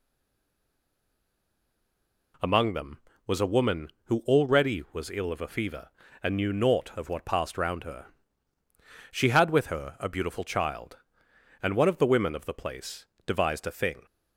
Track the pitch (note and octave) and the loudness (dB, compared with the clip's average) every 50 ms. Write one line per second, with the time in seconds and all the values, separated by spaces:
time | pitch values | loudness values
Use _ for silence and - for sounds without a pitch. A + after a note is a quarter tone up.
0 | _ _ _ _ _ _ _ _ _ _ _ _ _ _ _ _ _ _ _ _ | _ _ _ _ _ _ _ _ _ _ _ _ _ _ _ _ _ _ _ _
1 | _ _ _ _ _ _ _ _ _ _ _ _ _ _ _ _ _ _ _ _ | _ _ _ _ _ _ _ _ _ _ _ _ _ _ _ _ _ _ _ _
2 | _ _ _ _ _ _ _ _ - F#2 G2 A2 A#2 A2+ F#2 D2+ C#2+ C#2+ D2 - | _ _ _ _ _ _ _ _ -2 2 2 2 2 2 -2 -6 -8 -10 -16 -20
3 | _ - _ _ _ - G2 F2+ G#2 F#2 G2 B2+ B2+ A2 F2+ D#2+ D#2 - _ _ | _ -20 _ _ _ -4 0 0 0 2 2 2 2 2 0 -2 -6 -12 _ _
4 | _ _ A#2 A2+ - - C3 C#3+ D3 B2+ C3+ C#3 C#3+ C3+ A2 E2 - _ - E2+ | _ _ -2 -2 2 4 4 4 4 6 4 4 4 2 -2 -4 -6 _ -8 -8
5 | D#2 - E2+ G2+ F#2 F2 E2 D#2 E2+ - - A#2 A2 F#2+ - - - - _ _ | -8 -6 -6 -4 -4 -4 -4 -4 -6 -6 -4 -4 -4 -4 -6 -10 -14 -18 _ _
6 | - - - - - F#2 G2 G2 G2+ G2+ G2 G2+ A#2 C3 A#2+ F#2+ - - - F2+ | -20 -20 -18 -6 -4 -2 0 0 0 0 0 2 4 4 4 2 0 -6 -10 -10
7 | E2 F2+ F2 E2+ _ - - F2 E2 - - - E2+ E2+ F2+ F2 - E2+ C2+ B1+ | -6 -6 -6 -6 _ -2 0 0 0 -2 -2 -2 -2 -2 -2 -4 -8 -12 -14 -14
8 | - - _ _ _ _ _ _ _ _ _ _ _ _ _ _ _ - - - | -16 -20 _ _ _ _ _ _ _ _ _ _ _ _ _ _ _ -20 -20 -20
9 | - - - - - B2 A#2+ D#3 F3 D#3+ D#3 D3+ - - F2 D2+ C#2 C#2+ - - | -20 -12 -2 2 2 4 6 6 4 6 4 2 2 2 -6 -6 -6 -10 -10 -8
10 | - F#2+ E2+ F#2 F2 F2 - - F#2 - - G2+ E2+ D2+ C2 A#1+ A#1 - - _ | -8 -4 -2 -2 -4 -2 -4 -6 -8 -4 -2 -2 -2 -2 -4 -8 -14 -16 -20 _
11 | _ _ _ _ _ _ _ _ _ _ - _ - F#2+ G2 A2 D3 F#3 F3 - | _ _ _ _ _ _ _ _ _ _ -14 _ -2 0 2 4 2 2 4 2
12 | D3 B2 B2+ B2 G#2 E2 D2+ D2+ - - - - - D#2 C2 C2 - - - - | 4 4 4 4 2 0 -4 -4 -8 -8 -12 -8 -8 -10 -10 -8 -12 -14 -14 -14
13 | - _ _ _ _ - G2 G2 F2 D#2+ D2+ D2+ - E2 - - - F2+ D2 - | -18 _ _ _ _ -4 0 2 2 0 0 -4 -6 -10 -4 -2 -4 -4 -4 -6
14 | - _ _ _ _ _ _ | -18 _ _ _ _ _ _